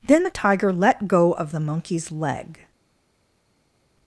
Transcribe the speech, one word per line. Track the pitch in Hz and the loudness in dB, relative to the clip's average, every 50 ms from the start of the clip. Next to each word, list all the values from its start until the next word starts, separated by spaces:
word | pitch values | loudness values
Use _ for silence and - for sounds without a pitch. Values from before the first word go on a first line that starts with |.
| - | 4
Then | - 285 330 | 4 4 4
the | 359 370 | 4 -2
tiger | - - - 202 196 185 214 196 | -4 0 0 0 2 2 0 0
let | 185 175 190 226 262 - 208 | 0 2 2 2 2 0 -2
go | 175 196 175 170 175 | 0 2 4 4 4
of | - - 170 151 | 2 -2 -6 -6
the | 160 156 | -4 -6
monkey's | 156 151 156 165 - - 175 165 160 - | -4 -4 -4 -6 -6 -4 -6 -6 -6 -8
leg. | 160 156 156 139 127 - - - 156 - - _ _ _ _ _ _ _ _ _ _ _ _ _ _ _ _ _ _ _ _ _ _ _ _ _ _ _ _ | -8 -6 -4 -4 -4 -6 -10 -16 -20 -20 -20 _ _ _ _ _ _ _ _ _ _ _ _ _ _ _ _ _ _ _ _ _ _ _ _ _ _ _ _